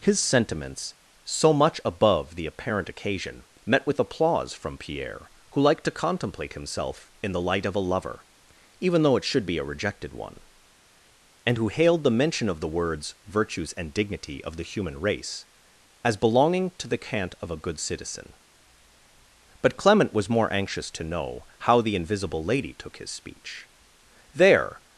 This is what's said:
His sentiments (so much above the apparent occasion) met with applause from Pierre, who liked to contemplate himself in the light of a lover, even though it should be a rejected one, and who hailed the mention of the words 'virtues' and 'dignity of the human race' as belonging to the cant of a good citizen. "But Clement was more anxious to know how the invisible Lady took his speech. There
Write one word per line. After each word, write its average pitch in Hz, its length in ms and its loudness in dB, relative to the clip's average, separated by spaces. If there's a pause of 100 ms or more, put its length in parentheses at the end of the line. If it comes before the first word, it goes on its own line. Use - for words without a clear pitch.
His 202 180 4
sentiments 78 760 -2 (280)
(so - 300 4
much 147 320 4
above 87 480 4
the 82 140 -8
apparent 98 420 -4
occasion) 85 540 -8 (240)
met 117 180 2
with 143 140 0
applause 135 520 -2
from - 280 -10
Pierre, 65 500 -10 (220)
who 143 100 0
liked 147 220 4
to 175 80 0
contemplate 131 640 -6
himself 71 580 -8 (100)
in 98 120 -4
the 90 80 0
light 92 260 0
of 95 80 -4
a 101 100 0
lover, 90 400 -2 (540)
even 170 240 2
though 139 120 6
it 101 80 0
should 123 220 0
be 85 140 -2
a 71 40 -4
rejected 73 520 -6
one, 50 240 -12 (1040)
and 120 140 2
who 113 100 0
hailed 160 380 4
the 120 100 6
mention 131 320 2
of 82 140 -2
the 85 60 -4
words 80 480 -2 (120)
'virtues' 101 460 -2
and 80 200 -8
'dignity 98 520 -4
of 78 100 -8
the 82 80 -8
human 80 380 -8
race' 90 440 -4 (600)
as 117 100 2
belonging 156 640 4
to - 100 -12
the 123 100 -2
cant 95 440 -4
of 87 100 -8
a 82 60 -4
good 80 200 -6
citizen. - 560 -10 (1300)
"But - 140 2
Clement 190 380 6
was 101 160 0
more 113 240 2
anxious 98 380 -2
to - 120 -10
know 76 420 -6 (220)
how 120 140 8
the 107 160 0
invisible 85 480 -2
Lady 107 280 -2
took - 260 -16
his - 120 -12
speech. - 560 -16 (680)
There 139 480 6 (180)